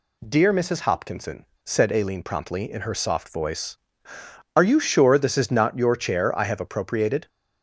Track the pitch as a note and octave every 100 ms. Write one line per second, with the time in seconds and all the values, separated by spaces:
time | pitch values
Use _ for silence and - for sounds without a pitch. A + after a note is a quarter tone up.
0 | _ _ A2+ D3 F#3+ F#3+ E3+ E3+ - E2+
1 | - F2 - D2 _ _ - - G#2+ A2
2 | G2 F#2+ - E2+ - F2+ A#2 G#2+ A#2 G2
3 | - D#2+ - - D#2 D#2+ - - _ _
4 | - - - - _ - F#3 D4+ - -
5 | C3 C#3+ C3+ - A#2 A#2+ A2 - A#2+ A#2+
6 | - F2+ G#2 - G#2 G2+ F#2 G#2+ F#2+ A2+
7 | G#2+ C#3 - _ _ _